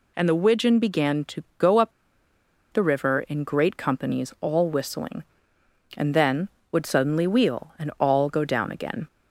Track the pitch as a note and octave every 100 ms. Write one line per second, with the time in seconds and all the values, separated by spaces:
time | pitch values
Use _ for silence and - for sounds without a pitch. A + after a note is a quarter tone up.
0 | _ - F3 E3 G3+ A3+ A#3+ A#3 A3 E3
1 | D3 D3 D3 - - _ F3 A3 A3+ _
2 | _ _ _ _ _ _ _ - F3 C#3
3 | C3+ C3+ - D3 C#3+ D3 E3 - - C3
4 | C#3 C3 B2+ - - D#3+ F3 C#3+ - -
5 | - - - _ _ _ _ _ _ -
6 | D3 D3 C#3+ C3+ F#3+ _ _ E3 D#3 C#3+
7 | C3+ D#3 F3 A3+ G#3 A#2+ - - D3+ -
8 | C#3+ C#3 C#3+ D#3 D3 B2 G#2+ - - -
9 | D#3+ _ _